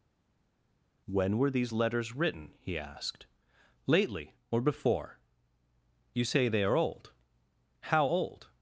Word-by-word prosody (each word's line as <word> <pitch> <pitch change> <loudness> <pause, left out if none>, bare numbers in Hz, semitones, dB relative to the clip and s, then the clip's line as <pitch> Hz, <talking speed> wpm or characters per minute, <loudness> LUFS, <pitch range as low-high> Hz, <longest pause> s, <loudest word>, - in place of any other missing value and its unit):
"When 95 +1 +1
were 140 +4 +3
these 125 -3 -1
letters 115 +1 0
written?" 145 - -2
he 85 -3 -4
asked. 70 -2 -7 0.6
"Lately, - - +2 0.2
or 115 0 +2
before 145 +3 0 0.9
You 120 0 +1
say 125 +2 +3
they 110 -3 +2
are 95 - +3
old; - - -2 0.7
how - - +4
old?" - - -2
115 Hz, 120 wpm, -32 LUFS, 95-125 Hz, 0.9 s, how